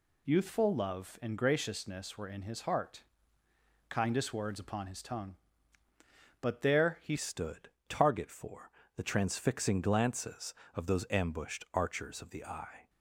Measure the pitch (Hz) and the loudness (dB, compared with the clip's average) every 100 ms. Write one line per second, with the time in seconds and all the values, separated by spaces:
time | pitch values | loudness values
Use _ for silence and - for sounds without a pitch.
0 | _ _ - 165 190 - 214 151 98 92 | _ _ 4 4 4 2 2 4 0 -2
1 | 95 - 113 104 127 151 - 104 - - | -8 -8 -6 2 2 2 0 -6 -6 -8
2 | 98 - 98 98 98 113 - 160 - - | -10 -10 -8 -8 -8 -6 -2 -2 -4 -14
3 | _ _ _ _ _ _ _ _ _ - | _ _ _ _ _ _ _ _ _ 0
4 | 117 120 - 110 104 104 95 107 95 95 | 2 2 0 -4 -4 -6 -8 -6 -6 -10
5 | - 117 98 92 _ _ _ _ _ _ | -8 -8 -8 -14 _ _ _ _ _ _
6 | _ _ - _ 123 117 139 147 165 160 | _ _ -20 _ -2 2 6 6 6 2
7 | - 147 - - 80 - - _ _ - | -4 -4 -4 -4 -6 -6 -18 _ _ 4
8 | 151 101 - - - - - _ _ - | 4 4 -8 -12 -14 -14 -18 _ _ -8
9 | - 107 95 - - - - 95 101 104 | 0 2 2 2 0 2 0 2 4 4
10 | 123 - - - - - - - 85 95 | 4 0 -8 -10 -12 -12 -10 -6 2 0
11 | 78 98 87 80 73 - - 90 85 - | 2 0 2 -2 -6 -10 -2 0 0 -4
12 | 71 - 85 - - - 80 - _ _ | -10 -12 -12 -12 -10 -10 -12 -16 _ _